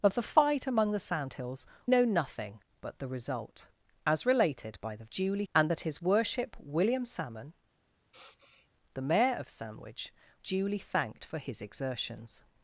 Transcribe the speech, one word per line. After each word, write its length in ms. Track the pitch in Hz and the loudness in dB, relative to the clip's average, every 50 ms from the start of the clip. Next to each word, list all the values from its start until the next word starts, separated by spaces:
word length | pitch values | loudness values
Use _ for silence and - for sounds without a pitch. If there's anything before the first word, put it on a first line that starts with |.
| - | 4
Of 120 | 196 - | 4 2
the 80 | 247 220 | 2 -6
fight 420 | - - 320 294 294 294 262 - | 4 6 6 6 6 2 0 0
among 260 | 269 247 226 214 208 | 0 2 2 2 2
the 80 | 208 202 | 2 0
sandhills 680 | - - 180 156 143 135 - - 127 123 131 - - - - - _ - | 0 0 0 -2 -4 -6 -6 -8 -6 -6 -8 -8 -12 -16 -18 -8 _ 4
know 160 | 254 247 247 | 6 6 6
nothing 540 | 233 202 175 139 - - - 107 104 101 110 _ _ _ _ | 4 4 2 0 -2 -6 -8 -8 -8 -10 -16 _ _ _ _
but 180 | - - - _ | -10 -10 -8 _
the 80 | 139 | -6
result, 600 | 127 131 127 - - 131 117 110 - _ - - - _ _ _ _ _ _ _ | -6 -4 -4 -2 -2 -2 -4 -4 -8 _ -16 -16 -16 _ _ _ _ _ _ _
as 180 | 151 156 156 - | 2 2 2 2
related 540 | 240 262 254 208 160 127 - - 110 104 - | 2 4 6 4 4 2 -4 -8 -10 -10 -6
by 160 | - 110 107 | -8 -8 -6
the 80 | 107 113 | -8 -12
duly, 420 | 110 - - 185 190 196 202 208 - _ | -8 -2 0 0 0 0 -2 -4 2 _
and 160 | 160 156 | 4 4
that 140 | 156 165 - | 4 2 0
his 200 | - 160 147 - | 0 -2 -2 0
Worship 540 | 165 185 196 220 226 - - - - - - | 2 4 4 4 4 2 -2 -2 -4 -4 -6
William 460 | - - 143 143 160 185 220 247 262 247 | -14 -12 -2 0 2 2 4 2 0 -2
Salmon, 480 | - - - 156 123 113 110 117 151 - _ _ _ _ _ _ _ - _ _ _ - - - - - _ - - - - - _ _ _ _ _ _ | -4 -4 -6 -6 -6 -8 -12 -12 -14 -18 _ _ _ _ _ _ _ -20 _ _ _ -20 -20 -20 -20 -20 _ -20 -20 -20 -20 -20 _ _ _ _ _ _
the 60 | 135 | -4
mayor 360 | 131 139 160 196 247 269 254 | 0 2 4 4 4 2 2
of 120 | - 135 - | -2 -6 -6
Sandwich, 600 | - - 117 110 110 117 - 113 113 - - - _ _ _ - _ | -6 -6 -6 -8 -8 -12 -12 -12 -10 -10 -12 -12 _ _ _ -20 _
duly 420 | _ - - 185 190 190 202 202 202 | _ -4 -2 0 0 0 0 -2 -4
thanked 460 | - - - 165 135 110 - - - | -6 -2 0 0 0 0 -8 -12 -10
for 140 | - - 156 | -8 -8 -6
his 220 | - - 113 - | -6 -6 -6 -6
exertions. 840 | 110 104 - - 139 131 127 - - - 117 113 117 117 - - - _ _ _ | -6 -6 -4 -2 -2 -2 -2 -4 -6 -6 -8 -10 -8 -10 -10 -10 -10 _ _ _